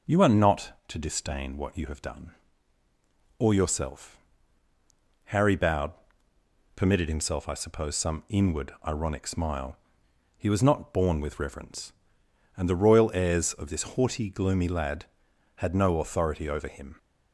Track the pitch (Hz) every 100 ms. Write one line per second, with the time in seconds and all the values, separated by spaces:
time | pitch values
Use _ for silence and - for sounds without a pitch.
0 | - 165 175 104 104 - - - - 85
1 | 78 - - 69 67 67 71 - 73 71
2 | 69 60 82 _ _ _ _ _ _ _
3 | _ _ _ _ 113 101 90 - 67 67
4 | - - _ _ _ _ _ _ _ _
5 | _ _ - 101 104 92 85 76 76 -
6 | _ _ _ _ _ _ _ - 92 98
7 | 80 78 - 76 - 76 82 - 76 -
8 | 82 78 - 101 98 76 69 - - 76
9 | 80 73 - - 82 69 65 - _ _
10 | _ _ _ _ 104 101 131 - - -
11 | 92 78 73 - 71 - - - - _
12 | _ _ _ _ _ - 90 87 107 110
13 | 110 95 90 85 80 - 73 78 - -
14 | 127 - 104 - 95 92 87 87 73 73
15 | - _ _ _ _ - 90 92 98 82
16 | 76 - 80 73 76 73 71 - 67 -
17 | _ _ _